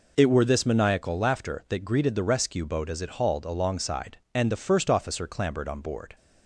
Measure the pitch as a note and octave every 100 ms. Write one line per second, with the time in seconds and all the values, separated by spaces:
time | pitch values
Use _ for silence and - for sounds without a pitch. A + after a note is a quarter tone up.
0 | _ - C3+ B2+ A#2+ B2+ A#2+ A2+ G#2 F#2+
1 | - E2+ A#2 C3+ - C#2+ _ G2 G2 B2+
2 | C#3+ G#2+ F#2+ B2+ - F2+ D#2 D#2+ D#2 E2
3 | F2+ - A#2+ D2 D2+ E2+ F#2 F#2+ - C#2
4 | - - _ B2 A#2 G#2+ - F#3+ - B2+
5 | - - E2+ - F2+ D2 C#2+ D2 D#2 C2
6 | - - _ _